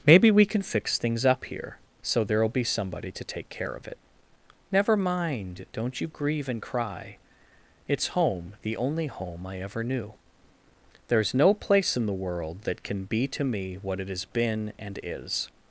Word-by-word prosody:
"Maybe 180 +9 +11
we 210 0 +9
can 210 0 0
fix 115 - 0
things 115 +1 -1
up 130 -1 +4
here - - -9 0.2
so 115 - +2
there'll 110 +1 +2
be 125 +2 0
somebody 95 -7 -2
to - - -8
take - - -8
care - - -5
of - - -13
it. - - -11 0.7
Never 200 +3 +5
mind 150 - -2
don't 120 +3 -4
you - - -1
grieve 145 -2 -2
and 115 -3 -3
cry." 115 -7 -5 0.7
"It's - - 0
home 90 +1 +1
the 110 +1 -2
only 150 +7 -1
home 90 - -8
I 95 0 -7
ever 100 +5 -5
knew. 115 -4 -4 0.9
There's 110 -2 +3
no 165 +10 +8
place 200 -2 +3
in 120 -3 0
the 95 -2 -2
world 90 0 -5
that - - -3
can 100 -1 -4
be 110 +7 0
to 140 +1 -3
me 100 -8 -2
what 95 0 -4
it 95 - -7
has 95 -1 -4
been, 110 -1 -1
and 100 -2 -8
is." - - -3
115 Hz, 185 wpm, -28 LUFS, 95-145 Hz, 0.9 s, Maybe